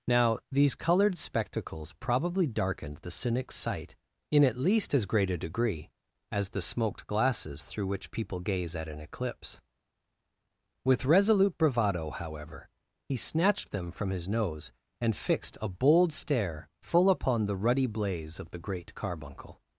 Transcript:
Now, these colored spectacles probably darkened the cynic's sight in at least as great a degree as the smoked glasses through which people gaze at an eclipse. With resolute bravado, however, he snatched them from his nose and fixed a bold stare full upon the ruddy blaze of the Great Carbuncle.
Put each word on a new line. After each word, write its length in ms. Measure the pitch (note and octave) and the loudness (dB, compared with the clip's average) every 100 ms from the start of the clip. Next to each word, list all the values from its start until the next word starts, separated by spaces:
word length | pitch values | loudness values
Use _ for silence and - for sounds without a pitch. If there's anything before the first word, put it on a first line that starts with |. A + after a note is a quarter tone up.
| - | 2
Now, 320 | B2 A#2+ A2 _ | 4 4 0 _
these 240 | C3 C#3+ | 2 2
colored 420 | - - F3+ G#3 F3+ | 2 2 4 2 0
spectacles 760 | - A#2 G#2+ A#2 - - D#2 | -2 -2 -2 -4 -6 -8 -8
probably 540 | - - B2 E3+ F3+ D#3 | -8 -2 0 0 0 0
darkened 500 | A2 F#2+ F#2 D#2 D2 | 0 0 -2 -6 -8
the 140 | F2 | -4
cynic's 440 | - A#2+ A#2 - | 0 0 0 0
sight 400 | - A#2 F2+ D#2 - _ _ _ | -2 0 -2 -6 -18 _ _ _
in 120 | D3 | 4
at 140 | C#3 B2 | 4 4
least 360 | D3 A3 - | 2 2 2
as 120 | C3+ | 0
great 240 | G2 A2 F#2+ | 2 2 2
a 80 | F2 | 0
degree 520 | E2 G2 A#2+ D#2+ D#2 _ _ _ _ | -4 -2 -2 -2 -8 _ _ _ _
as 180 | G#2 G2 | -2 -2
the 120 | G2+ | 0
smoked 440 | - - A2+ - - | 0 2 -2 -4 -4
glasses 560 | G#2 B2+ B2 - C#2+ | 0 2 0 -4 -6
through 240 | - - F#2+ | -8 -4 -2
which 240 | G2 - | -2 -4
people 280 | - G#2 F2+ | -6 -4 -4
gaze 360 | F#2 F#2 E2+ | -2 -2 -2
at 120 | E2 D#2+ | -4 -6
an 140 | D2+ | -8
eclipse. 600 | D2+ - B2+ - - - _ _ _ _ _ _ _ _ _ _ _ _ | -10 -6 -6 -6 -12 -12 _ _ _ _ _ _ _ _ _ _ _ _
With 200 | C3 B2+ | 2 2
resolute 520 | C3 F3 G3+ G#3 G3 - | 4 4 4 4 2 2
bravado, 540 | D#3+ A#2+ G#2 F2 D#2+ | 0 2 2 0 -4
however, 580 | - E2 D#2 D2 C#2 - _ _ _ _ | -6 -6 -6 -8 -12 -16 _ _ _ _
he 100 | C3 | -2
snatched 540 | - D#3+ F#3 G#3 - | 0 2 2 0 -4
them 200 | F#2+ F2 | -4 -6
from 200 | - G2+ | -4 -2
his 180 | F#2+ F2 | -2 -2
nose 420 | A2+ G2 D#2 - _ _ _ | 0 0 -4 -10 _ _ _
and 140 | A#2 | -2
fixed 420 | G#2+ - D#3+ - - | -2 0 0 0 -2
a 80 | G#2 | -6
bold 440 | F#2 C3+ E3 F3+ | 2 4 4 4
stare 560 | - - C3+ F#2 D#2 - _ | 0 0 0 0 -6 -12 _
full 280 | - F3 F#3+ | 0 4 4
upon 360 | D#3+ - A#2 | 2 2 2
the 100 | G#2 | 2
ruddy 320 | F#2+ A2 C3 B2+ | 2 2 2 0
blaze 520 | G#2+ G2+ F2 D#2 - | 0 -2 -2 -6 -8
of 120 | - | -8
the 80 | F2+ | -8
Great 340 | F#2+ F#2 - | -6 -6 -8
Carbuncle. 640 | - G2 E2+ D2+ - - - _ | -8 -6 -6 -8 -12 -14 -16 _